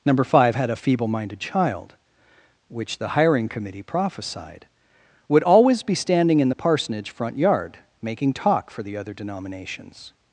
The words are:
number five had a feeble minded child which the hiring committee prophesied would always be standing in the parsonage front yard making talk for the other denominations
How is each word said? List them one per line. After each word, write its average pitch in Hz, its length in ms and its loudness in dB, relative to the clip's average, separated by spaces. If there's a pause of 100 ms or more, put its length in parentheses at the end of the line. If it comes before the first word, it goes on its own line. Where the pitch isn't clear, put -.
number 135 200 4
five 123 320 4
had 123 160 -2
a 113 40 -4
feeble 120 320 -2
minded 107 320 -6
child 135 560 -4 (720)
which 117 280 -8
the 110 120 -8
hiring 147 380 2
committee 101 360 -10
prophesied 92 840 -8 (600)
would 147 160 4
always 220 420 6
be 202 120 0
standing 170 460 4
in 131 100 2
the 127 60 0
parsonage 120 560 -2
front 117 280 -8
yard 127 400 0 (240)
making 123 320 -2
talk - 360 0
for - 120 -12
the 101 140 -10
other 101 180 -10
denominations 95 1000 -12 (180)